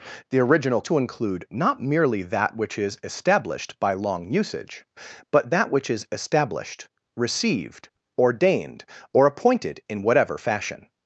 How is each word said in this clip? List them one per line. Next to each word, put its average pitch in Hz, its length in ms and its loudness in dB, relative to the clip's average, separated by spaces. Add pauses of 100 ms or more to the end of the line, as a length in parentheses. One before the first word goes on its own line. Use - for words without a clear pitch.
(300)
The 131 80 2
original 127 440 2
to 170 140 0
include 110 520 -2
not 160 320 -2
merely 135 420 2
that 101 320 -2
which 110 220 -4
is 101 260 -2
established 104 760 -2
by 101 140 0
long 95 380 -4
usage, - 540 -4 (460)
but 143 180 4
that 180 220 0
which 135 180 0
is 113 220 -2
established, 107 760 -2 (300)
received, 120 720 -2 (280)
ordained, 123 680 2 (280)
or 135 120 8
appointed 143 640 0
in 104 140 -6
whatever 113 340 4
fashion. - 500 -6 (180)